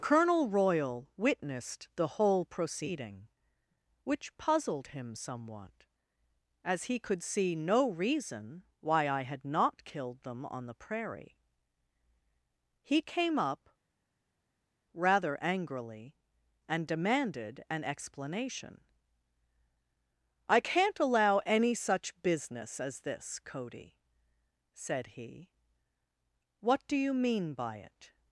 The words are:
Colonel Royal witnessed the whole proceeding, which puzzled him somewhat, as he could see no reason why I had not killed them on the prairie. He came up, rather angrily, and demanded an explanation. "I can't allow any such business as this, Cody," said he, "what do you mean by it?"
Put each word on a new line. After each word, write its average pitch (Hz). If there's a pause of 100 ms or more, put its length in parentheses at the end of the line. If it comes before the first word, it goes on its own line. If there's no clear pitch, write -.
Colonel 330
Royal 165
witnessed 147
the 165
whole 196
proceeding, 139 (760)
which -
puzzled 254
him 120
somewhat, 110 (800)
as 175
he 254
could 190
see 180
no 190
reason 170 (160)
why 156
I 139
had 135
not 170
killed 127
them 123
on 127
the 120
prairie. 208 (1400)
He 302
came 339
up, 147 (1300)
rather 180
angrily, 135 (520)
and 160
demanded 165
an 156
explanation. 143 (1700)
"I 226
can't 381
allow 214
any 226
such -
business 131
as 131
this, -
Cody," - (720)
said -
he, 131 (1080)
"what 240
do 285
you 277
mean 233
by 117
it?" - (180)